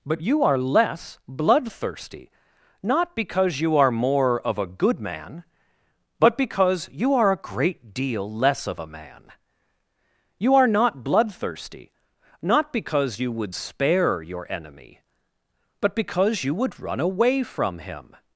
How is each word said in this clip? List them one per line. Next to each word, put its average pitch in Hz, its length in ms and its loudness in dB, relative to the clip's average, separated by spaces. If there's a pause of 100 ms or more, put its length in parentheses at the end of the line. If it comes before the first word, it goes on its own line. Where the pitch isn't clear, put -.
But 147 160 -2
you 277 220 0
are 147 140 4
less 127 680 0
bloodthirsty, 139 1040 -2 (500)
not 302 340 0
because 190 440 0
you 160 180 2
are 135 140 6
more 127 500 2
of 110 160 -2
a 101 80 0
good 160 340 0
man, 101 440 -8 (760)
but 233 180 4
because 190 540 0
you 240 220 -2
are 226 180 4
a 190 60 0
great 117 560 -4
deal 110 380 -4
less 127 360 0
of - 120 -6
a 160 80 -8
man. 98 440 -18 (1080)
You 254 160 4
are 262 120 6
not 208 360 0
bloodthirsty, 117 880 -2 (500)
not 233 300 0
because 139 480 -2
you 123 120 -2
would 107 240 -6
spare 139 680 0
your 87 300 -10
enemy, 73 500 -10 (800)
but 202 140 0
because 208 500 0
you 135 100 -4
would 214 260 -4
run 90 200 -4
away 220 440 0
from 95 360 -4
him.' 78 380 -12 (200)